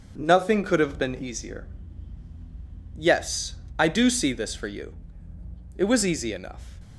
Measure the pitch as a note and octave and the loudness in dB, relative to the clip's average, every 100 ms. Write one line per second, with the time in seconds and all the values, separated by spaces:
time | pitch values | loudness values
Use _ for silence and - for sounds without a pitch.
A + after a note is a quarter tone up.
0 | - - D3+ F#3 F#3 G#3 - E3 D3 - | -14 -4 6 6 8 2 4 4 4 2
1 | C3 B2+ B2+ A2+ G#2+ - - - - - | -2 -2 -6 -8 -8 -10 -12 -12 -12 -12
2 | - - - - - - - - - - | -12 -14 -14 -14 -14 -12 -12 -14 -12 2
3 | D#3+ C3+ - - - - - - E3 E3+ | 6 6 4 -4 -6 -8 -10 2 4 6
4 | B3 A#3+ C#3+ A#2 G#2 - G#2+ G2+ - - | 4 4 0 0 -4 -4 -6 -6 -10 -12
5 | - - - - - - - - G3+ B3 | -16 -14 -14 -12 -12 -12 -14 0 4 4
6 | G3 C#3+ A#2 F#2+ - - - - - | 4 0 -2 -4 -8 -12 -14 -14 -16